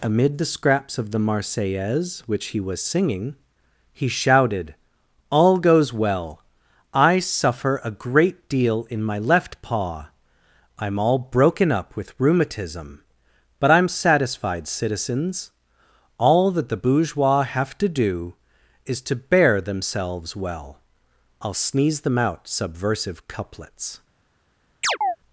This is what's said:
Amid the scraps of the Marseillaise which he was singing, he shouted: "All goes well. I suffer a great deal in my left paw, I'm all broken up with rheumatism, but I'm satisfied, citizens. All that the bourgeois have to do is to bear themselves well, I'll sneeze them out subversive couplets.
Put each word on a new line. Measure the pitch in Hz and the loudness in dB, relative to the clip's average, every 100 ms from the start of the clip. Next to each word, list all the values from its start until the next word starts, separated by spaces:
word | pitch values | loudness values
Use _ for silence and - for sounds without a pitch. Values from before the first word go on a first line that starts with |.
Amid | 113 110 139 143 | 0 2 0 0
the | |
scraps | - - 147 139 - - | -6 -2 0 0 -2 -8
of | 107 | -4
the | 110 | -2
Marseillaise | 107 107 - - 98 95 98 139 175 - | 0 -2 -4 -4 -2 -2 -2 -4 -4 -10
which | - 104 - | -6 -6 -4
he | 110 | -6
was | 95 90 | -4 -6
singing, | - 170 185 92 117 147 _ _ _ _ _ | -4 -2 -2 -2 -8 -12 _ _ _ _ _
he | - 131 | -6 -6
shouted: | - - 135 123 101 78 - _ _ _ _ _ | -2 4 4 4 -2 -8 -16 _ _ _ _ _
"All | 147 180 185 | 4 6 6
goes | 170 165 139 | 6 6 4
well. | 117 107 95 82 78 _ _ _ _ _ | 0 0 0 -4 -14 _ _ _ _ _
I | 139 151 185 | 4 4 4
suffer | 180 - 135 120 135 135 | -2 0 0 0 -2 -2
a | 117 | -6
great | 101 123 135 185 - _ | -8 2 4 4 -2 _
deal | 135 120 110 117 | 0 2 0 -4
in | 110 | -4
my | 110 104 | -4 -4
left | 113 175 - - | 2 2 0 -20
paw, | - 113 90 80 76 _ _ _ _ _ _ - | -6 -4 -4 -8 -14 _ _ _ _ _ _ -8
I'm | 104 101 | -4 0
all | 110 131 | 0 0
broken | 123 123 151 - 175 | 0 4 4 4 0
up | 107 90 | 0 -4
with | - 98 - | -12 -12 0
rheumatism, | 135 175 151 - 87 85 73 71 _ _ _ _ _ _ | 2 2 0 -4 -10 -10 -14 -18 _ _ _ _ _ _
but | 139 | 4
I'm | 165 180 | 6 4
satisfied, | - 175 147 123 - 101 87 78 | 0 2 2 2 -4 -4 -4 -8
citizens. | - 113 104 - 123 175 180 - _ _ _ _ _ _ - | -6 -4 -4 -4 -4 -4 -8 -14 _ _ _ _ _ _ 0
All | 123 170 190 | 4 6 4
that | 175 127 | 0 -2
the | 104 | -2
bourgeois | 123 143 160 147 135 139 | 2 2 2 0 2 2
have | 131 131 131 - | 0 -2 -4 -2
to | 202 | -2
do | 147 107 87 87 - _ _ _ _ - | 2 0 0 -8 -14 _ _ _ _ -8
is | 123 | -8
to | - 123 | -4 -6
bear | _ 185 156 101 | _ 4 6 2
themselves | 92 98 - 107 90 90 85 | -2 -6 -6 -6 -6 -6 -10
well, | 104 92 82 71 - _ _ _ _ _ _ | -8 -8 -8 -14 -20 _ _ _ _ _ _
I'll | 107 | -8
sneeze | 92 - 139 147 151 | -6 -2 0 0 0
them | - 120 | -2 0
out | 113 80 - | 0 -4 -10
subversive | - 90 82 101 107 - 82 - | -6 -6 -4 -4 -2 -6 -10 -14
couplets. | - 98 - 82 _ - - _ _ _ _ _ _ _ _ 960 - 784 679 _ | -12 -12 -14 -20 _ -14 -14 _ _ _ _ _ _ _ _ -6 -2 -4 -4 _